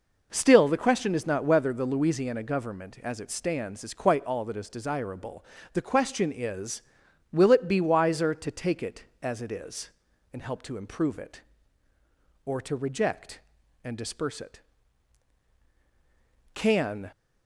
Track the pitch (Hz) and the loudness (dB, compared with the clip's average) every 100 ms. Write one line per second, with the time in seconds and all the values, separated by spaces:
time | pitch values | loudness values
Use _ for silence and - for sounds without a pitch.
0 | _ _ _ - - 240 147 160 240 247 | _ _ _ 0 10 10 10 2 2 2
1 | 208 165 160 143 139 160 131 120 131 135 | 0 -2 0 -2 4 4 4 -2 -2 2
2 | 156 139 127 117 110 143 120 98 95 - | 2 0 -4 -6 -4 -4 -4 -10 -12 -10
3 | 120 113 104 - 175 156 104 104 113 - | -10 -8 -8 -6 -4 -4 -6 -10 -14 0
4 | - 147 - 127 110 104 101 120 139 147 | 2 2 0 -4 -4 -8 -8 -10 -6 -6
5 | 104 92 104 - - - - 175 - 262 | -6 -8 -12 -14 -20 -20 -8 -8 0 0
6 | 262 - 170 120 117 95 107 - _ _ | 0 -2 -4 -2 -6 -6 -8 -10 _ _
7 | _ _ _ 156 196 254 170 190 165 160 | _ _ _ 4 6 6 4 0 4 4
8 | 165 160 160 156 - - 185 170 95 - | 4 2 -2 -2 -8 -4 -4 -4 -6 -10
9 | - _ 127 113 117 98 78 - - _ | -20 _ -8 -8 -8 -8 -10 -12 -14 _
10 | _ _ _ - 131 127 - 113 101 - | _ _ _ -14 -10 -10 -8 -10 -10 -2
11 | 156 104 - - _ _ _ _ _ _ | -2 -2 -14 -18 _ _ _ _ _ _
12 | _ _ _ _ - 131 - 139 135 135 | _ _ _ _ -8 -8 -4 -4 -4 0
13 | 202 - - - _ _ _ _ 123 113 | -2 -2 -12 -20 _ _ _ _ -12 -8
14 | 113 - 147 - - - _ _ _ _ | -10 -6 -6 -6 -16 -18 _ _ _ _
15 | _ _ _ _ _ _ _ _ _ _ | _ _ _ _ _ _ _ _ _ _
16 | _ _ _ _ _ - 220 214 120 104 | _ _ _ _ _ -2 2 2 2 -4
17 | 98 - _ _ | -10 -16 _ _